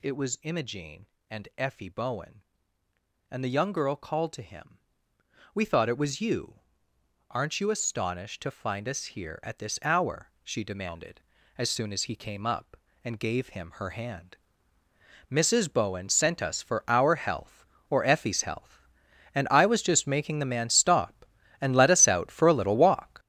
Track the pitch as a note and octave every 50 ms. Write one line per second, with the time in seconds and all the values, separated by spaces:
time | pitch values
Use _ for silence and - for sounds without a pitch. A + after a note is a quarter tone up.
0 | - C#3 C3+ C#3+ C#3 B2+ - _ - D3+ E3+ E3+ C#3 A2+ G#2+ G2 E2 D2+ D2+ F2
1 | G2+ _ _ _ _ _ A2 G#2+ G2 - _ - C3 C3+ - - G2 F#2 - -
2 | A#2 C3 A#2+ F#2+ E2 D#2+ - G#2 _ _ _ _ _ _ _ _ _ _ _ _
3 | _ _ _ _ _ _ - B2+ C3 B2+ B2 C#3+ F3 G3+ F#3+ D#3+ C#3+ C3+ C#3+ -
4 | - - D#3 D#3 E3 D#3+ - - G2+ - F#2 D#2 - - - _ _ _ _ _
5 | _ _ _ _ _ _ _ _ - - _ G3+ A3 - - C3 A2+ A2+ A#2+ C3
6 | D3 C#3+ C#3 - G#3+ A3+ D#3+ F2+ - - - - _ _ _ _ _ _ _ _
7 | _ _ _ _ _ _ - A#2+ C#3+ D#3 - - G3+ G#3 G#3+ G#3 - - - A#2+
8 | G2 F2+ F2+ F2 G2 - - - - C#3 - - - A2+ G2 G2+ G#2 B2 C3+ -
9 | - - - G#2 F2 D#2 D#2 - - A2 - - G#2 G#2 - - - D3+ E3 F3+
10 | F3 A#2 D#2+ - - _ _ _ _ - - A#2 G2+ A2 G2+ G2 F#2+ F2 E2 E2
11 | - - - - _ _ _ _ _ _ _ - - - - - A2+ G#2 G2+ F#2+
12 | - - A2 - - A2 G#2 G2 G#2 A#2 A2+ - - _ - _ _ _ _ _
13 | _ B2 A#2 G#2+ - A2 A#2 B2+ B2+ - - G2+ E2+ F2+ - - G2+ F#2 - A2+
14 | A2+ B2 G#2+ E2+ F2 F#2 - _ _ _ _ _ _ _ _ _ _ _ _ _
15 | _ _ - - - _ B2+ D3 D#3+ - A3+ A#3+ G3+ D3+ _ B2 G#2+ G2 F#2 F2+
16 | F#2+ - - - D#3 D3+ F3+ - - D#2+ - - - - A#2 A2 - - A#2+ B2
17 | C3 D3+ E3+ C#3 - - E2+ - - - _ _ _ _ _ _ _ _ C#3+ C3+
18 | E2+ B2+ D3 - - A2+ F2+ - - - D2+ - _ _ - _ _ _ _ _
19 | _ _ _ _ - - _ C#3 C#3 - C#3 C#3+ F3 G#3 A#3+ G#3+ - - E3+ -
20 | - D3 C#3 D3 D3 - D3+ D3+ C#3+ C3 A#2+ A#2 A#2 A2+ - - - F3+ F3 C#3+
21 | G#2+ - - _ - _ _ _ _ _ - _ C#3 C3+ B2+ B2+ C3 - - -
22 | - - F#2 F2 - - - - D#3 E3 D#3+ B2 F#2+ G2 G#2 A#2 D#3+ F#3+ E3 -
23 | - _ _ - _